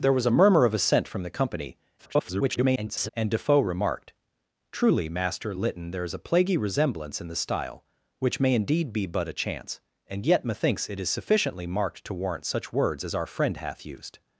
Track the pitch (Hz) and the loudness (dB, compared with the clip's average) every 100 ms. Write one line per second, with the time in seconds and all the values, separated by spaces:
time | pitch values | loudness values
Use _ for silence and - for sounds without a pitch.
0 | 139 131 117 127 202 175 120 104 - 135 | 4 4 4 6 8 8 6 4 2 2
1 | - 104 87 - 135 85 71 - _ _ | 2 -6 -6 -2 -2 -2 -6 -10 _ _
2 | - - - 92 135 - 131 131 107 - | -2 -2 0 0 0 2 2 2 -2 -4
3 | - - 110 107 - 147 107 90 98 65 | -4 -2 0 0 4 4 4 0 -2 -2
4 | - _ _ _ _ _ _ - 233 127 | -10 _ _ _ _ _ _ 0 2 4
5 | 80 85 92 - 107 92 107 - 85 90 | 0 -2 -2 -2 -6 -2 -2 -2 -6 -4
6 | 90 92 - 170 185 170 104 107 151 80 | -6 -8 0 2 2 2 0 2 0 0
7 | 76 - 85 82 - 98 65 62 _ _ | -8 -8 -8 -8 -4 -4 -4 -10 _ _
8 | _ _ 127 - 135 120 98 165 147 107 | _ _ -2 2 2 2 2 0 0 -2
9 | 95 92 82 - 107 73 - - _ _ | -2 -2 -4 -4 -6 -6 -10 -16 _ _
10 | _ 98 117 175 120 107 151 101 - 98 | _ -4 2 2 0 0 0 0 -4 -6
11 | 90 - - 208 135 87 90 95 95 - | -4 -6 0 0 0 -4 -4 -2 -2 -4
12 | - 92 92 82 - - - 127 113 76 | -10 -4 -2 -4 -4 -6 -4 -2 0 -2
13 | 87 92 82 - 139 78 76 73 78 69 | -4 -4 -4 -2 -2 -2 -6 -8 -12 -12
14 | - - _ | -14 -20 _